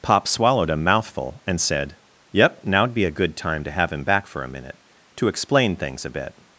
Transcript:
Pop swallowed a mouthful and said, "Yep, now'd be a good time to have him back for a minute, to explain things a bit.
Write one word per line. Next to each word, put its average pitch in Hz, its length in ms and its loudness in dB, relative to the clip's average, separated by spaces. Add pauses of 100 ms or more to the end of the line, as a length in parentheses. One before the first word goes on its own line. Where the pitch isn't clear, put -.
Pop - 260 2
swallowed 113 440 2
a 78 60 0
mouthful 82 680 0
and 90 160 -2
said, 71 340 -4 (360)
"Yep, 117 340 2
now'd 104 280 2
be 110 120 0
a 82 60 0
good 82 260 -2
time 78 260 -4
to 73 80 -8
have 82 220 0
him 76 100 -6
back 98 240 0
for 69 180 -10
a 64 60 -10
minute, 65 280 -14 (400)
to 117 100 0
explain 113 480 2
things 67 300 -8
a 65 40 -6
bit. 65 300 -10 (180)